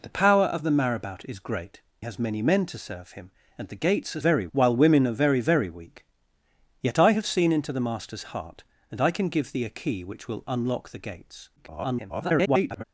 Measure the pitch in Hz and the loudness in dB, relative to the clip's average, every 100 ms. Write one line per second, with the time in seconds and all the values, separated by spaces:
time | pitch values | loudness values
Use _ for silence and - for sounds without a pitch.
0 | - - 196 202 190 160 151 147 127 113 | -10 2 4 6 4 0 0 2 2 -2
1 | 98 92 - 104 - 101 90 - _ _ | -6 -10 -12 -12 -6 -6 -6 -18 _ _
2 | 117 107 117 107 117 196 180 - - 90 | -12 -4 -4 0 2 2 0 -8 -10 -12
3 | 90 - 92 _ _ - 101 101 165 202 | -12 -16 -18 _ _ -12 -10 -2 0 0
4 | - 160 165 143 87 135 123 120 160 151 | -2 -2 2 2 0 2 4 6 6 8
5 | 127 110 143 135 117 165 95 85 85 - | 4 2 2 2 2 2 0 -6 -16 -20
6 | _ _ _ _ _ _ _ _ 127 135 | _ _ _ _ _ _ _ _ -2 4
7 | 185 214 - - 170 160 147 131 120 110 | 6 4 0 2 2 2 0 -4 -2 -4
8 | - 107 - 107 85 - _ _ _ 110 | -8 -12 -8 -8 -10 -16 _ _ _ 0
9 | 147 170 185 160 131 135 113 - 160 101 | 0 0 -2 -2 -2 -4 -6 -6 -6 -6
10 | 87 110 - 110 - 123 120 123 - 98 | -8 -12 -8 -8 -4 -2 -2 -4 -6 -14
11 | 107 87 - - - _ - 80 127 123 | -12 -14 -16 -20 -20 _ -16 -8 -4 -4
12 | 98 - 185 160 - 135 185 - - | -6 -8 0 0 4 2 0 -8 -12